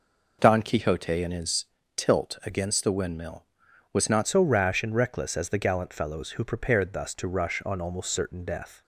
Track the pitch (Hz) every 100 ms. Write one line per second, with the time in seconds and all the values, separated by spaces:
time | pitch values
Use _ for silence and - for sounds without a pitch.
0 | _ _ _ _ 120 110 107 110 107 87
1 | - 85 87 87 85 - - _ _ -
2 | - 92 - - - 101 98 - 110 98
3 | 92 82 82 82 _ _ _ _ _ 101
4 | - 110 107 190 175 107 92 - 113 110
5 | 123 - 67 - 85 104 101 92 90 -
6 | 76 78 76 - 117 110 - 110 92 82
7 | 71 - 95 92 85 - - 98 87 90
8 | - - - 90 87 85 - -